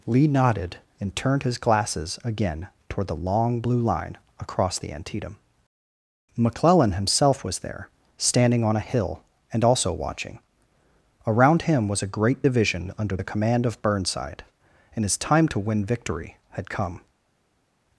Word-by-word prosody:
Lee 130 +7 +5
nodded 125 - +1 0.2
and 100 -2 -6
turned 135 +1 0
his 125 -2 -1
glasses 105 -8 0
again 105 -8 -4 0.2
toward - - -4
the - - -5
long 115 +6 0
blue 120 +1 0
line 115 -4 -2 0.2
across - - -2
the - - -10
Antietam. - - -10 1.0
McClellan 125 - +4
himself 125 - +3
was 90 -1 -4
there, - - -12 0.3
standing 120 -1 +4
on 110 0 +2
a 105 - -2
hill - - -3 0.3
and 115 0 -1
also 125 +2 +4
watching. - - -7 0.9
Around 130 +9 +6
him 145 -11 +2
was 100 -1 -1
a 100 - -4
great 110 +7 0
division 105 -9 +1
under 100 -3 -3
the 95 +1 -5
command 115 +5 0
of 120 0 -4
Burnside, 100 -4 -2 0.5
and 110 - -1
his 95 - +2
time 155 +1 +4
to 105 - -3
win 105 0 -2
victory 120 +2 -5
had - - -10
come. - - -6
115 Hz, 150 wpm, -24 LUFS, 100-125 Hz, 1.0 s, Around